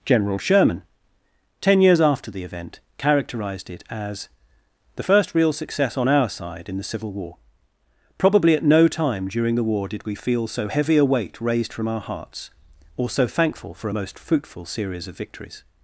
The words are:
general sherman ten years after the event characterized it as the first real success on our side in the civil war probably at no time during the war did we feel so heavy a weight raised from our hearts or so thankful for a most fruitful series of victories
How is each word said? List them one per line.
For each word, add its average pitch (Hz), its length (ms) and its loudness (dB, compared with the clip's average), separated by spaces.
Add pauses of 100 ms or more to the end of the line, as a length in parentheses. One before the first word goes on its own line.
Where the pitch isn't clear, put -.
general 101 340 2
sherman 101 420 2 (800)
ten 196 180 4
years 185 220 6
after 143 300 0
the 95 120 -8
event 87 360 -10 (180)
characterized 127 720 -2
it 87 220 -12
as 104 380 -8 (680)
the - 80 -8
first 196 320 2
real 165 180 2
success 143 460 -4
on 127 100 0
our 135 220 2
side 85 400 -12
in 95 80 -4
the 95 60 -6
civil 107 280 -8
war 92 240 -8 (800)
probably 180 360 4
at 151 100 0
no 160 240 6
time 113 400 -2
during 117 280 0
the 117 80 0
war 104 240 -2
did 104 180 -10
we 104 100 -4
feel 120 320 -2
so 107 200 -6
heavy 147 320 2
a 147 80 6
weight 123 360 -2
raised 117 320 -2
from 113 140 -4
our 113 140 -4
hearts - 500 -10 (440)
or 123 140 -4
so 131 160 2
thankful 120 480 -2
for - 160 -8
a 101 40 -4
most 101 280 -6
fruitful 143 460 -4
series 92 420 -6
of 87 100 -14
victories - 480 -14 (180)